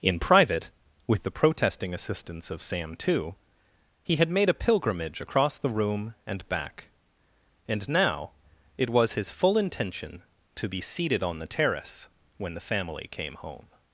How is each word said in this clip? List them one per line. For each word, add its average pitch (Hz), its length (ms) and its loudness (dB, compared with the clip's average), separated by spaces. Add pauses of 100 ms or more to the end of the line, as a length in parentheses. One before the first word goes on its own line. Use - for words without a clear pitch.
In 90 180 2
private, 135 520 6 (340)
with 107 180 2
the 95 80 -2
protesting 104 600 2
assistance 87 560 -6
of - 140 -6
Sam 82 320 -4
Two, 95 400 -2 (640)
he 170 140 0
had 160 140 4
made 190 200 4
a 175 40 2
pilgrimage 95 680 0
across - 380 2
the 139 100 0
room 107 460 -2 (100)
and 98 240 -6
back. - 360 -4 (840)
And 107 220 -4
now 131 440 0 (460)
it 120 120 0
was 117 240 4
his 104 160 -2
full 196 280 2
intention 95 680 -4 (320)
to 104 140 -4
be 92 100 -4
seated 127 420 0
on 85 180 -2
the 80 80 -8
terrace - 600 -2 (300)
when 87 160 -6
the 82 80 -8
family 87 500 -4
came 73 240 -8
home. 67 320 -14 (260)